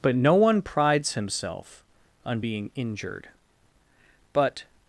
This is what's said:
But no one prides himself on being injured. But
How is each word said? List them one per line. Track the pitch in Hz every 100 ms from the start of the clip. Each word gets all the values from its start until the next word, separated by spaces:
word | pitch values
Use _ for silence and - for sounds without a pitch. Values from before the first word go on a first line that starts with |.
But | 139
no | 127 135
one | 185 220 214
prides | - - 147 147 147
himself | - 104 - 90 92 - - _ _ _ _
on | - 117
being | 117 107 104
injured. | - 120 104 92 - - _ _ _ _ _ _ _ _ _ _
But | 143 135 - - _